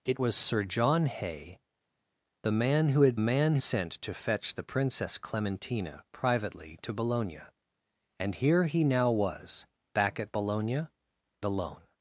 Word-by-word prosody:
It 130 +1 -1
was 120 -5 +2
Sir 110 -3 +4
John 120 - +2
Hay, 85 - -8 0.8
the 110 - 0
man 140 +7 +3
who 145 +1 +5
had 130 -4 +6
man 140 +7 +3
sent 95 -10 +2
to - - -7
fetch - - -2
the - - -7
Princess 130 -1 +1
Clementina 100 - -5
privately 105 -10 -2
to 115 - -5
Bologna, 115 -8 -2 0.8
and 95 0 -3
here 165 +7 +4
he 165 +1 +1
now 125 -3 +3
was 105 -5 -2 0.3
back 100 0 +1
at 110 -1 -6
Bologna 110 +8 -2 0.6
alone. 95 -5 -4
115 Hz, 140 wpm, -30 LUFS, 100-130 Hz, 0.8 s, had